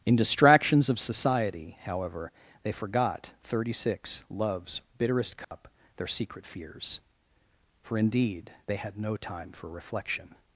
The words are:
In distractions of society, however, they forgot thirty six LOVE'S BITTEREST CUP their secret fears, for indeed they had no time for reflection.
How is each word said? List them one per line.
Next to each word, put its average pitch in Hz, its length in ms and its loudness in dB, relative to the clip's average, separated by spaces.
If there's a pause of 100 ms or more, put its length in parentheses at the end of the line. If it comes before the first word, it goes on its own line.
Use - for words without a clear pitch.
In 120 120 6
distractions 143 720 6
of 120 80 2
society, 113 880 0
however, 87 460 -4 (320)
they 107 80 -2
forgot 107 600 -2 (120)
thirty 113 540 -2
six - 340 -2
LOVE'S 98 500 -4 (160)
BITTEREST 120 400 0
CUP - 300 -16 (300)
their 90 100 -6
secret - 360 -4
fears, - 580 -10 (840)
for 113 160 0
indeed 107 520 2 (140)
they 101 120 -2
had 101 200 -8
no 107 180 -2
time 85 360 -8
for 85 180 -12
reflection. 85 640 -8 (220)